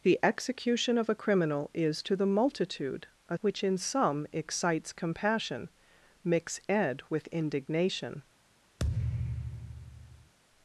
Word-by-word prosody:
The 365 - +7
execution 240 -1 +2
of 225 -1 +1
a 220 - +4
criminal 160 -10 +2
is 160 -1 +1
to 195 - +1
the 195 0 +2
multitude 195 - +1 0.2
a 170 - -1
which 200 0 0
in 190 -1 +3
some 175 - +1
excites 160 +1 -1
compassion 200 +4 -1 0.5
mix 170 -1 +1
ed 190 -10 +2
with 155 -2 -2
indignation. 155 0 -1
180 Hz, 105 wpm, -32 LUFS, 155-210 Hz, 0.5 s, The